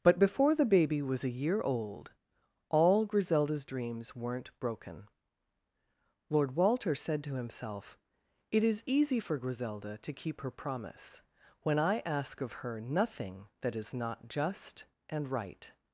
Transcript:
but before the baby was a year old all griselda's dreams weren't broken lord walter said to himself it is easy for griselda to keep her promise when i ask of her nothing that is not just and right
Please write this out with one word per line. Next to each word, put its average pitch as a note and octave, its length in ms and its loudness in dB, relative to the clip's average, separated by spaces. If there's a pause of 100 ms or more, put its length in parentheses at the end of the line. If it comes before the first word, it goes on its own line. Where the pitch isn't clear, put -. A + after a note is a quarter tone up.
but F3 160 8
before C4+ 360 6
the D4 100 6
baby D#3+ 360 4
was C3 220 -2
a C3 60 0
year C#3+ 320 -2
old A2 500 -4 (580)
all F3+ 360 6
griselda's D3+ 600 2
dreams A#2 500 -6
weren't B2 440 -6
broken G#2 480 -6 (1200)
lord C#3+ 260 2
walter F#3+ 400 2
said D3+ 300 -4
to C#3+ 100 -4
himself A2+ 640 -8 (540)
it A3 120 4
is A3 220 0
easy C4+ 340 2
for D#3+ 200 -2
griselda A2 600 -6
to - 160 -8
keep - 260 -6
her C3 100 -4
promise - 720 -8 (400)
when D3+ 160 2
i F3 220 2
ask C#3+ 400 -4
of - 240 -6
her A#2 160 -4
nothing A2 680 -2 (120)
that A#2 160 -2
is G#2+ 180 -6
not A#2 340 -4
just - 580 -4 (240)
and D3 200 -4
right A2 420 -6 (220)